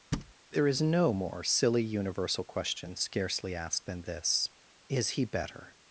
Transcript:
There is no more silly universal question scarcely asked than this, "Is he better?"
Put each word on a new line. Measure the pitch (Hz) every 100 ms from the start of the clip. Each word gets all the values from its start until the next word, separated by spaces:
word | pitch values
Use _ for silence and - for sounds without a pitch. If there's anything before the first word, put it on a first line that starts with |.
| _ - - - -
There | 156 147
is | 135
no | 156 170 165
more | 98 92 92
silly | 85 - 123 120
universal | 113 107 95 92 90 -
question | - 95 87 - - 90
scarcely | - 104 92 - 95 87
asked | 82 - -
than | 90
this, | 87 80 - - - - - - -
"Is | 131 113
he | -
better?" | 120 92 76 - - - -